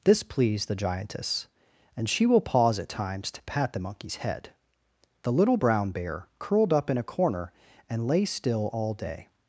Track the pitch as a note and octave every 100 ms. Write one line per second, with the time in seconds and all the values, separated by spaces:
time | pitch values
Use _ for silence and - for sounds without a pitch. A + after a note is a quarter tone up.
0 | - G#3+ - - A#2+ G#2 - G2 G2 F2+
1 | G#2 - - - - _ _ _ _ -
2 | A2+ - A#3 A#3 - B2+ A#2 G2+ E2 -
3 | G2 F#2+ - - - C#3+ C3+ - F#2 G#2
4 | G#2 - A#2 D2+ - _ _ _ _ _
5 | _ _ B2 B2+ G#3+ A#3+ A#2+ A2 G2 F#2
6 | F2 D#2+ - _ - G#3 G#3+ D#3 - B2
7 | A#2 - F3+ F2+ F2 _ _ - _ A2+
8 | A#2 E3 G3+ - B2+ A2+ G#2+ A2+ A2 G2+
9 | E2+ D#2+ - _